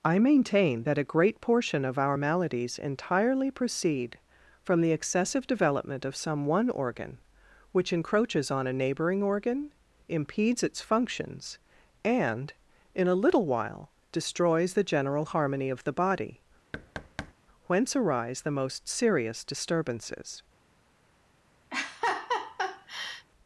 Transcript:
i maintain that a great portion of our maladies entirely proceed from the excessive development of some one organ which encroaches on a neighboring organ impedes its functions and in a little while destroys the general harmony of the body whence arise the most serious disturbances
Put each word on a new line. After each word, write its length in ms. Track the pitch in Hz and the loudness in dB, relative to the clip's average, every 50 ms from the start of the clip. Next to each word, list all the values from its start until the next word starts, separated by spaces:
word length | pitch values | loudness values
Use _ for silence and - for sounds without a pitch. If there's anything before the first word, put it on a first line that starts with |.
| - | 2
i 140 | 156 170 | 4 4
maintain 680 | 196 226 269 302 277 240 - 208 202 196 151 120 113 120 | 6 6 6 6 6 4 4 4 4 4 4 2 0 0
that 140 | 147 147 | 0 0
a 60 | 147 139 | 0 -2
great 380 | - - 160 170 214 - - | 0 4 4 4 4 2 0
portion 420 | - - 233 240 233 - - 147 135 | 0 2 2 2 2 0 -2 0 0
of 140 | 131 127 | 0 0
our 180 | 143 139 143 139 | 0 2 2 2
maladies 640 | 143 143 147 160 180 180 151 - 120 120 123 - | 0 0 0 2 0 0 0 -2 -2 -4 -4 -6
entirely 720 | - - 143 135 - - - 180 190 214 247 269 262 269 269 | -6 -6 -6 -6 -6 -4 0 2 2 4 2 2 0 0 -2
proceed 680 | 262 - 254 233 - - - 175 147 131 120 120 - - _ _ _ _ - - _ _ | -2 -2 -4 -2 -2 -2 0 0 0 0 -4 -6 -10 -18 _ _ _ _ -20 -20 _ _
from 200 | _ - 185 170 | _ 2 2 4
the 100 | 165 165 | 4 4
excessive 560 | 160 156 - - - 180 185 - - 277 247 | 2 0 -2 -2 0 0 0 2 -2 -4 -2
development 580 | - 254 202 190 147 143 135 - - 139 127 - | -2 0 2 4 2 2 0 -2 -6 -8 -6 -6
of 100 | 135 139 | -6 -6
some 300 | - - 165 156 143 143 | -6 -4 -2 -2 0 0
one 240 | 143 160 190 233 247 | 2 2 2 2 0
organ 480 | - - 139 120 - - 101 - 131 - _ _ _ - - - - - - _ | 0 -2 -4 -4 -4 -6 -10 -12 -12 -16 _ _ _ -20 -20 -20 -20 -20 -20 _
which 200 | - 185 180 - | 0 0 0 2
encroaches 600 | 190 170 160 - - 208 240 - - 165 135 - | -2 -2 0 0 0 0 0 2 0 -2 0 0
on 160 | 139 135 131 | -2 0 0
a 60 | 127 127 | -2 0
neighboring 500 | 131 131 131 139 139 160 170 190 196 202 | 0 0 0 0 0 0 0 0 0 0
organ 480 | 196 202 202 - 240 247 277 294 294 _ _ _ _ _ _ _ | 0 0 0 0 -2 -2 -2 -4 -8 _ _ _ _ _ _ _
impedes 560 | - 165 160 143 - - - 214 226 247 - - | -4 -4 -4 -4 -2 0 0 2 2 2 0 -2
its 180 | - - - | -4 -4 -8
functions 760 | - - 220 226 254 - - - - - - - - - - - _ _ _ - _ _ _ _ - | -2 0 2 2 2 -2 -4 -8 -8 -8 -10 -14 -14 -14 -16 -16 _ _ _ -20 _ _ _ _ -2
and 500 | 208 247 247 170 120 110 117 139 151 - _ _ _ _ _ _ _ _ | 0 2 2 2 0 0 -2 -6 -10 -12 _ _ _ _ _ _ _ _
in 120 | - 180 | 0 2
a 80 | 180 180 | 2 2
little 300 | 185 214 330 370 294 196 | 4 4 4 4 4 4
while 440 | 147 123 117 107 110 104 98 98 _ _ _ _ _ | 2 0 0 0 -4 -8 -12 -16 _ _ _ _ _
destroys 640 | - 165 - - - - 175 170 160 160 175 180 - | -6 -4 -4 -4 0 2 4 4 4 4 2 2 0
the 100 | 214 190 | 0 0
general 420 | - 170 147 135 139 143 147 156 | 2 2 2 2 2 0 -2 -2
harmony 440 | - - 165 147 135 139 139 135 131 | 0 0 0 0 0 0 -2 -2 -2
of 140 | 131 123 - | -4 -4 -4
the 80 | 151 | -4
body 500 | 131 - 180 190 190 170 - - - - _ _ - _ _ _ - - - _ _ - - - _ - - - _ _ _ _ _ _ _ | -2 0 0 0 0 -2 -4 -8 -10 -18 _ _ -20 _ _ _ -14 -14 -14 _ _ -14 -14 -12 _ -14 -14 -14 _ _ _ _ _ _ _
whence 300 | - 175 190 254 - - | 0 2 2 2 2 0
arise 460 | 285 233 170 135 120 117 117 131 - | 0 2 2 2 0 -2 -4 -8 -6
the 100 | - 156 | -4 -2
most 360 | 147 139 131 135 - - _ | -2 0 -2 -2 -4 -10 _
serious 560 | - - - 247 226 196 147 113 110 113 - - | -8 -4 0 2 2 4 2 0 -2 -6 -8 -10
disturbances 1000 | - 139 - - - 170 165 156 - 120 113 - - - - - - - - _ _ _ _ _ _ _ _ _ _ _ _ _ _ _ _ _ _ _ _ _ _ _ _ _ _ 254 254 - - - - - 427 - - - - 480 427 - - - - 381 381 - - - - - - - - - - - _ _ _ _ | -10 -8 -8 -4 -2 -2 -2 0 -2 -6 -6 -8 -10 -12 -12 -12 -16 -16 -18 _ _ _ _ _ _ _ _ _ _ _ _ _ _ _ _ _ _ _ _ _ _ _ _ _ _ -6 -6 -6 -6 -8 -2 -2 -2 -2 -2 -2 -2 -2 -2 -2 -8 -6 -6 -6 -6 -6 -12 -18 -14 -12 -10 -10 -10 -10 -14 -16 _ _ _ _